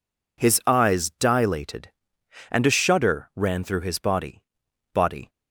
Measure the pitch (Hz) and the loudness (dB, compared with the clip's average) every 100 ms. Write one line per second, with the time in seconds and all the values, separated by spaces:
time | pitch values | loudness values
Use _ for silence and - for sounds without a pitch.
0 | _ _ _ _ 120 - - 127 113 92 | _ _ _ _ 0 2 2 2 4 2
1 | 80 _ 123 123 110 80 71 57 - _ | -2 _ 0 2 0 -2 -8 -14 -18 _
2 | _ _ _ - - 117 135 - - 185 | _ _ _ -20 -6 0 0 2 0 2
3 | 104 73 - - 98 90 90 92 87 85 | 2 -2 -8 -4 -2 -2 -4 -4 -4 -4
4 | 104 95 76 - _ _ _ _ _ 101 | -2 -2 -4 -16 _ _ _ _ _ -2
5 | 87 73 - _ _ | 0 -4 -18 _ _